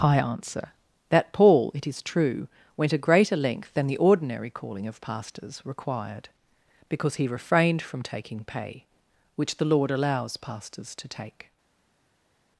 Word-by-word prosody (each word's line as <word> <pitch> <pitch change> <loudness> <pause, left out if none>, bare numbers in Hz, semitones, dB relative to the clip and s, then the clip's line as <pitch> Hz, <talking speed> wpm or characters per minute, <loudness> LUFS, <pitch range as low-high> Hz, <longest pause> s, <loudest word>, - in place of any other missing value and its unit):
I 145 -2 +6
answer, 120 -3 -4 0.4
that 165 0 +4
Paul, 205 0 +7
it 140 - -7
is 145 -3 -6
true, 155 -9 -1 0.3
went 150 0 0
a 155 - +2
greater 170 +8 +5
length 130 -5 -4
than 145 - +1
the 135 0 -3
ordinary 140 - +3
calling 110 -3 -10
of 110 - -12
pastors - - -11
required, - - -8 0.6
because 150 - -2
he 140 -4 0
refrained 165 +6 +2
from 130 - -9
taking 110 -1 -10
pay, - - -11 0.5
which 150 -1 -3
the 160 - 0
Lord 145 -3 +2
allows 135 -3 -1
pastors 105 -7 -13
to - - -12
take. - - -14
140 Hz, 150 wpm, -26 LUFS, 120-160 Hz, 0.6 s, Paul